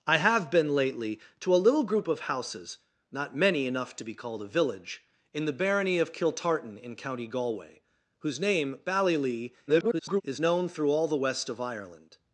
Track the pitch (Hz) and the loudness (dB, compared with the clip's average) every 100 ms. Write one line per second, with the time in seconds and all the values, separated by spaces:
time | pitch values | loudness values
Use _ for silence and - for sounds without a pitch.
0 | - 156 190 226 156 170 151 143 135 123 | 2 4 4 2 2 2 4 2 2 0
1 | 110 104 - _ 185 180 196 302 214 214 | -6 -6 -12 _ 2 6 6 4 2 0
2 | 170 143 - 135 117 98 85 - _ _ | 0 -2 -2 -4 -4 -10 -14 -18 _ _
3 | _ 135 143 135 196 160 131 127 123 - | _ -8 -6 2 2 4 0 -2 -6 -8
4 | 113 104 120 110 101 156 143 98 87 - | -12 -10 -8 -8 -2 2 2 0 -12 -14
5 | _ _ _ 151 151 131 190 202 190 175 | _ _ _ -4 -4 0 2 2 2 2
6 | 160 - 165 156 170 160 113 104 123 117 | 0 2 0 0 0 0 -2 -12 -14 -10
7 | 139 123 113 127 123 107 78 - _ _ | -8 -6 -4 -2 -2 -4 -8 -20 _ _
8 | _ _ 151 135 202 185 139 135 - 190 | _ _ -6 -2 0 0 0 -4 -2 2
9 | 190 156 135 117 - _ - 160 190 170 | 4 2 0 -2 -6 _ 2 2 4 -2
10 | - 196 139 131 160 175 180 - 147 151 | -2 -4 -2 -2 2 2 -2 -2 0 2
11 | 160 147 131 127 - 113 123 113 95 82 | 0 0 0 -2 -6 -6 -6 -8 -12 -18
12 | 80 - _ | -20 -20 _